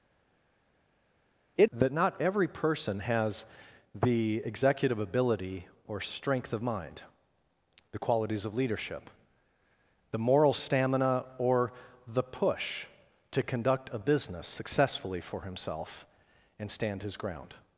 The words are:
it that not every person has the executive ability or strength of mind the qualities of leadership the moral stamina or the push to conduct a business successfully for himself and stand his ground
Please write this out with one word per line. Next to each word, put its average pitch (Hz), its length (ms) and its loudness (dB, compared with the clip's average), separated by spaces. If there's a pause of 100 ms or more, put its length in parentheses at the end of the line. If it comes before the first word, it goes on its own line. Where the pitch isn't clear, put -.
(1600)
it 214 140 8
that 131 200 4
not 170 300 2
every 190 260 2
person 147 520 -2
has 110 460 0 (500)
the 113 500 2
executive 127 540 2
ability 95 680 0 (200)
or 104 120 -6
strength - 540 -4
of 107 80 -2
mind 90 400 -6 (880)
the 107 80 -8
qualities 107 460 0
of 104 100 -6
leadership 110 540 -2 (1040)
the 113 80 -4
moral 135 340 6
stamina 131 720 2 (120)
or 123 360 2 (340)
the 117 160 0
push - 640 -2 (460)
to 131 100 0
conduct 127 500 0
a 117 80 -6
business 104 500 0
successfully - 760 0
for 87 220 -8
himself - 600 -8 (540)
and 107 120 -6
stand 101 320 -2
his 101 120 -8
ground 82 400 -10 (220)